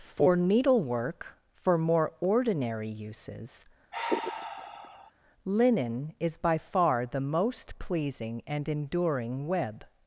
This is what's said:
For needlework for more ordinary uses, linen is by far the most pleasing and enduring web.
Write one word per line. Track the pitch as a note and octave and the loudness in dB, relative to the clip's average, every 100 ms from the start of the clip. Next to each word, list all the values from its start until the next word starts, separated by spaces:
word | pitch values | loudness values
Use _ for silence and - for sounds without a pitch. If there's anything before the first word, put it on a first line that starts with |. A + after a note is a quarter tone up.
For | - - D3 | -12 4 4
needlework | F3+ F3+ A3 C4+ B3 C#3 A#2+ B2 - - - _ | 6 4 4 4 2 2 -2 -2 -6 -16 -18 _
for | _ - E3+ | _ 2 2
more | D#3+ E3 D#3 - | 4 2 2 -2
ordinary | F3+ A3+ B3 E3+ A#2+ A2 A2 | 0 2 2 0 -2 -2 -6
uses, | G#2+ G#2+ - - G#2 A2+ - - _ _ - - - - - - - - - - - - _ _ _ | -8 -10 -10 -10 -10 -12 -14 -20 _ _ -6 -2 -2 -2 -8 -12 -14 -16 -18 -20 -20 -20 _ _ _
linen | F#3+ G#3 B3 G#3+ A#2+ A#2 D3+ - | -2 4 4 4 0 -2 -6 -4
is | E3 - | -4 0
by | - D#3 | 0 0
far | - F#3+ E3+ B2 | 0 2 4 2
the | B2 C#3 | 0 -2
most | C#3 D#3+ A3 - - - | 0 0 0 -2 -12 -10
pleasing | - F3 D3 - A2+ A#2 - | -4 -2 -2 -4 -6 -6 -4
and | D3 D3 | -4 -2
enduring | D3+ C#3+ F3 F3 C3+ A#2 C3 D3 | -2 -2 0 0 0 -2 -4 -2
web. | F#3 A#2 A2 - _ | -2 -2 -6 -18 _